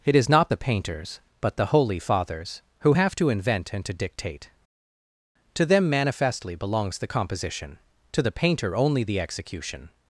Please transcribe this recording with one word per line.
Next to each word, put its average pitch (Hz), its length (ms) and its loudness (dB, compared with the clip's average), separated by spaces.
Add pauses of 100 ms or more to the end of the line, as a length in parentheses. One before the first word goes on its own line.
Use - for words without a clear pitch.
It 143 120 4
is 131 120 6
not 156 220 6
the 101 100 0
painters, 90 600 -4 (220)
but 110 140 -2
the 104 120 0
holy 113 320 4
fathers, 87 640 -4 (180)
who 147 140 4
have 185 240 2
to 160 140 2
invent 101 440 -2
and 98 120 -6
to - 80 -6
dictate. 87 560 -8 (1040)
"To 170 100 2
them 185 240 4
manifestly 139 640 0
belongs 101 440 -2
the - 100 -6
composition, 90 720 -6 (320)
to 156 100 0
the 117 100 0
painter 135 460 0
only 135 260 2
the 101 160 -2
execution." 80 720 -8 (200)